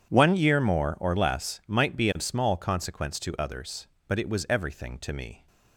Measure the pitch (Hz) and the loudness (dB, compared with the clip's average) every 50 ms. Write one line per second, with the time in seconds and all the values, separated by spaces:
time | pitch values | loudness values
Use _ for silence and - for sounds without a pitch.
0 | _ _ - 117 143 165 196 190 156 151 147 143 135 107 87 78 73 73 80 - | _ _ 6 6 6 8 6 4 4 4 4 4 4 4 2 2 2 0 -2 -2
1 | - 90 87 98 95 71 65 65 - - - - _ - 104 117 139 120 - 143 | -2 0 2 2 2 0 0 -2 -6 -8 -10 -12 _ -2 0 0 0 0 0 0
2 | 117 107 92 - - - - 123 127 117 95 85 - - 95 90 - - - - | 0 0 0 0 -4 -4 -2 0 0 0 0 0 0 -2 -2 -2 -2 -8 -8 -6
3 | 76 71 - - - 92 - - 76 69 67 64 - - - - - _ _ _ | -6 -6 -6 -6 -8 -6 -4 -4 -4 -4 -6 -10 -10 -10 -12 -14 -14 _ _ _
4 | _ - 101 101 - - 110 98 80 - 120 113 87 71 - - - 60 62 62 | _ -4 -2 -2 -2 -2 -2 -4 0 0 -2 -2 -2 -6 -8 -10 -12 -12 -12 -10
5 | - - 73 69 64 57 53 - _ _ _ _ _ _ _ | -8 -8 -6 -6 -8 -10 -14 -20 _ _ _ _ _ _ _